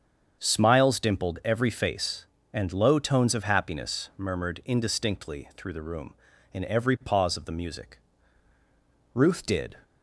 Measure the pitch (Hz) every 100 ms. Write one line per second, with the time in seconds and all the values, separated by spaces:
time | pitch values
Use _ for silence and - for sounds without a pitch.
0 | _ _ _ _ - - 110 127 135 -
1 | 110 98 90 82 117 113 123 - 95 104
2 | - - - _ _ 113 95 92 117 151
3 | - 135 120 120 101 101 90 76 58 -
4 | - - 98 90 90 87 - 120 113 -
5 | 110 95 - 73 - - 95 80 78 82
6 | 65 - _ _ _ 95 92 110 123 127
7 | - 101 90 85 71 82 85 76 - -
8 | _ _ _ _ _ _ _ _ _ _
9 | _ 120 156 180 - 87 60 - _ _